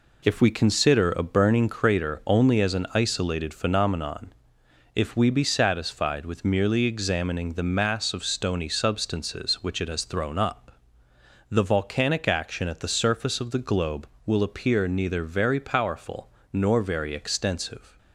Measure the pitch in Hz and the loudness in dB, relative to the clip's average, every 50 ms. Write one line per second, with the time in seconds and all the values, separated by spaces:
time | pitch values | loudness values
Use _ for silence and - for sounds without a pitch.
0 | _ _ _ _ - 107 - - 127 107 - - 117 107 - - - 147 143 117 | _ _ _ _ 0 0 4 6 4 4 4 4 2 2 4 4 4 6 6 6
1 | 92 87 - - 87 85 - 101 98 104 113 117 117 110 - - - 113 104 92 | 4 2 0 -2 -4 0 2 4 4 6 4 4 2 0 -2 0 2 2 2 2
2 | 80 76 76 - - - 101 110 127 131 123 110 101 95 90 92 92 - - 107 | 0 -2 -6 -6 0 2 4 6 6 6 4 4 2 2 0 -2 -4 0 0 0
3 | 117 110 - - 90 85 80 80 78 78 - - - 90 92 98 101 101 95 82 | 0 0 -2 -2 -2 -2 0 -2 -4 -6 -6 -4 -2 0 2 2 2 2 0 -2
4 | 76 73 76 - - - - _ _ _ _ _ _ _ _ _ _ _ _ 113 | -4 -6 -8 -10 -14 -16 -20 _ _ _ _ _ _ _ _ _ _ _ _ -2
5 | 107 - - 120 120 123 127 139 147 - - - 120 101 92 87 80 - - - | -2 0 2 2 2 4 4 2 0 0 0 2 2 2 0 -2 -6 -10 -6 -4
6 | 82 73 73 73 73 85 85 - - 98 95 95 98 104 110 117 120 120 117 110 | -4 -4 -4 -6 -8 -8 -10 -2 0 0 2 2 2 2 2 2 0 0 -2 -4
7 | 98 95 92 87 90 90 87 87 87 85 82 87 87 90 90 98 104 107 110 110 | -2 -2 -2 0 0 -2 -2 -4 -4 -4 -4 -4 -2 0 0 0 0 0 -2 -4
8 | - - - 90 - - - - - 92 90 87 82 78 - - - 110 104 - | -4 -6 -6 -6 -6 -6 -4 -2 -2 -2 -2 -2 -4 -4 -4 -2 0 -2 -2 -2
9 | - - - 82 - - - - - - - - - 90 85 - 90 82 82 78 | -6 -6 -6 -6 -6 -8 -10 -8 -4 -4 -4 -2 -4 -6 -4 -4 -6 -4 -4 -8
10 | - - - 90 78 73 76 92 107 90 - - _ - - _ _ _ _ _ | -6 -4 -4 -4 -4 -4 -2 -2 -2 -2 -4 -8 _ -20 -20 _ _ _ _ _
11 | _ _ _ _ _ - - - _ _ 104 107 101 98 107 101 98 - - - | _ _ _ _ _ -20 -20 -20 _ _ 0 0 2 4 2 2 2 0 -2 0
12 | 131 139 160 156 - 110 90 80 - - - - 92 87 80 - - 87 - - | 2 2 0 0 0 0 0 0 -2 -6 -6 -4 -4 -4 -4 -6 -6 -4 -2 0
13 | - 113 117 - - 131 - - 127 120 120 127 123 - 107 92 82 78 76 73 | 2 0 0 0 -4 -6 -4 -4 -6 -4 -4 -6 -2 0 0 0 0 0 -4 -6
14 | - - _ - _ - 110 104 101 98 - - - 127 120 107 95 90 90 95 | -10 -14 _ -12 _ 0 2 2 0 0 -4 -4 -2 0 2 2 2 0 0 0
15 | 95 90 90 87 82 80 82 98 104 120 135 139 135 - - 131 113 95 80 - | -2 -2 -2 -4 -4 -2 -2 0 0 0 0 -2 -4 -2 -2 0 0 -2 -4 -6
16 | - - - - - _ _ _ _ _ - 98 98 101 113 120 101 95 85 80 | -10 -12 -12 -12 -14 _ _ _ _ _ -2 0 2 4 4 2 2 0 -2 -2
17 | 76 76 73 73 - - - - - 98 90 85 - - - - - - _ _ | -4 -4 -6 -8 -6 -6 -4 -2 -2 -2 -2 -2 -6 -10 -12 -16 -18 -20 _ _
18 | _ _ | _ _